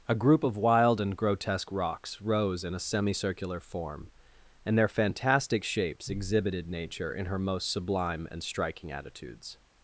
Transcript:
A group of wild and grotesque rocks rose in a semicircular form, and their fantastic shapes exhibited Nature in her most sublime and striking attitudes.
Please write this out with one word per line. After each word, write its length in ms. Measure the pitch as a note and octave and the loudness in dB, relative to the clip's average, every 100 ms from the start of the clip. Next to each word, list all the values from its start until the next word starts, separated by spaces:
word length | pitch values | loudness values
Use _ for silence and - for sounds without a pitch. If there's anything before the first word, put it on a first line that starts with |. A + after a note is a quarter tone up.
| - | 0
A 60 | |
group 300 | A2+ A#2+ D3+ | 4 6 6
of 120 | C3 G#2 | 4 2
wild 440 | A2+ A#2 A#2+ A2 | 4 8 6 6
and 160 | G2+ F2+ | 0 2
grotesque 540 | G#2+ G2 - F#2+ - | 2 2 0 -2 -2
rocks 520 | F#2+ F2 D#2 - - | -2 -2 -4 -12 -8
rose 420 | G2+ G#2+ G2+ F2+ | 0 2 2 -2
in 100 | F2 | -4
a 60 | F#2 | -6
semicircular 800 | - G#2+ G2+ F#2+ G2+ F2+ F#2 F2 | -2 0 2 0 -2 -4 -6 -6
form, 500 | - F2+ D#2+ D2 - - - - - - | -6 -6 -6 -8 -14 -18 -20 -20 -20 -10
and 140 | - A2 | 0 4
their 100 | G#2+ | 4
fantastic 760 | - G#2 - C3 C#3 - A2+ | 2 0 0 2 2 2 -2
shapes 460 | - - F2 - - | 0 -2 -2 -4 -6
exhibited 640 | G2 F#2+ G#2+ G2 F2+ E2+ | -4 0 2 2 -4 -6
Nature 420 | F2 E2 - E2 | -6 -6 -6 -6
in 140 | - F#2 | -6 -4
her 120 | F#2+ | -2
most 320 | F#2+ F#2 - | -2 -2 -2
sublime 560 | - F2+ F#2+ F2 E2 D#2+ | -4 -2 0 0 -4 -6
and 100 | E2 | -8
striking 480 | - - E2 - D#2+ | -6 -4 -4 -4 -10
attitudes. 680 | C#2+ C#2+ - B1+ A#1 - - _ _ | -10 -10 -14 -14 -14 -16 -18 _ _